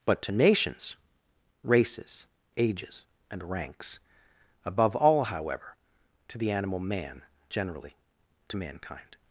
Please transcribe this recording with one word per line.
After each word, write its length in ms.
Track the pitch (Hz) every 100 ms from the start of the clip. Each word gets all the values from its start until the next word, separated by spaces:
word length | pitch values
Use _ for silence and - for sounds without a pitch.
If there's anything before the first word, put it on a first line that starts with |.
but 160 | - 98
to 80 | -
nations, 640 | 104 170 208 - - - - _ _ _ _ _ _
races, 640 | - 120 117 - - - - _ _ -
ages, 480 | 117 92 - - - _ _
and 200 | 98 87
ranks; 500 | 92 69 - - - _ _ _ _ _ _
above 300 | 104 98 110
all, 300 | 113 151 151
however, 520 | 113 87 78 67 - - _ _ _ _ -
to 80 | 113
the 140 | 110
animal 280 | 101 98 92
"man" 440 | 92 98 71 65 - _ _
generally, 480 | - 95 80 71 _ _ _ _ _ _
to 100 |
MANKIND. 640 | 104 82 69 - 73 - - _